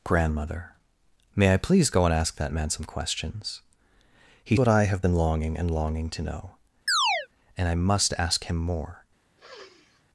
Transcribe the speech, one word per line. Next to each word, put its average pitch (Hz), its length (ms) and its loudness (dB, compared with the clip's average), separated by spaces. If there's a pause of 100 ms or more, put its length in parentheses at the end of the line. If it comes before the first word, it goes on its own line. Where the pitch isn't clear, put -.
"Grandmother, 80 680 0 (640)
may 98 180 6
I 95 40 4
please 170 320 2
go 90 160 4
and 85 80 4
ask 80 240 -2
that 73 140 -4
man 78 180 -2
some 78 160 -6
questions? - 760 -8 (800)
He - 140 2
what 127 100 4
I 107 160 6
have 98 180 0
been 87 140 2
longing 80 440 0
and 87 120 -2
longing 80 400 -2
to - 120 -8
know, 76 340 -10 (1000)
and 90 100 0
I 85 80 0
must 95 420 2
ask - 280 -2
him 85 120 -4
more. 82 480 -6 (1080)